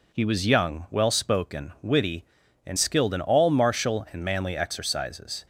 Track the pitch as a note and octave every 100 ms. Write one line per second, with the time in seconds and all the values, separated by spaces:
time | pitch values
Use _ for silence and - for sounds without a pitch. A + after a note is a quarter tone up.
0 | _ - G#2+ G#2 G2 B2+ F2 D#2 F2 G2+
1 | A2 - - G2+ F2 D2+ C#2+ - G#2 D3
2 | G2 E2+ - _ _ _ - F#2 - D#3
3 | A2+ F#2 - C3+ E3+ C#3 A#2+ A2+ B2 A2
4 | G#2+ F2 F2+ F#2+ F#2 E2 F2 - - D2+
5 | B1+ - - -